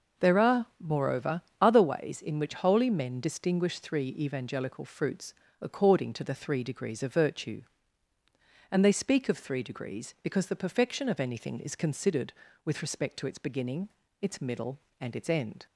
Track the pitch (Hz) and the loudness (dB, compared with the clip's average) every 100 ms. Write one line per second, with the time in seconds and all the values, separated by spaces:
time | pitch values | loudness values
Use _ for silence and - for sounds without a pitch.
0 | _ _ 180 185 233 254 233 _ 165 151 | _ _ 4 6 4 2 -2 _ -4 0
1 | 135 127 139 170 _ _ 214 233 160 131 | 0 0 -2 -6 _ _ 6 8 6 0
2 | - - - 151 151 - 185 208 254 185 | -8 -8 -6 -4 -4 0 4 4 4 0
3 | 127 127 156 - 180 175 175 - - 156 | -2 -2 -4 -2 -2 0 0 -4 -4 -2
4 | 131 - 143 139 123 139 131 - 135 - | -2 -2 -4 -4 -4 -4 -4 -8 -14 -2
5 | 139 - - _ _ _ - - 202 185 | -2 -2 -14 _ _ _ -12 4 6 6
6 | 117 113 - 135 - 139 123 123 117 113 | 2 -6 -8 -8 -4 -4 -4 -6 -8 -6
7 | 135 170 151 - - 104 - _ _ _ | -2 2 2 0 -10 -10 -12 _ _ _
8 | _ _ _ _ _ _ _ 190 202 196 | _ _ _ _ _ _ _ 6 6 4
9 | - 269 - - - 131 120 - - 101 | 2 2 2 -4 -2 -4 -4 -10 -10 -10
10 | 120 - 160 196 175 202 185 - 247 - | -12 -8 -2 -2 -2 -4 -2 0 0 0
11 | 269 165 127 120 139 127 143 - 160 139 | -4 -2 -4 -4 -8 -8 -10 -4 -2 0
12 | 196 151 - - - _ - 147 123 - | 0 0 -4 -12 -20 _ -6 -6 -6 -6
13 | 143 - 135 - 135 131 123 143 202 _ | -6 -4 -8 -6 -6 -4 -4 -6 -8 _
14 | _ _ 196 - 135 120 117 135 _ _ | _ _ -6 -4 -6 -4 -6 -8 _ _
15 | 123 117 - 165 110 - - | -8 -6 -2 -2 -2 -10 -20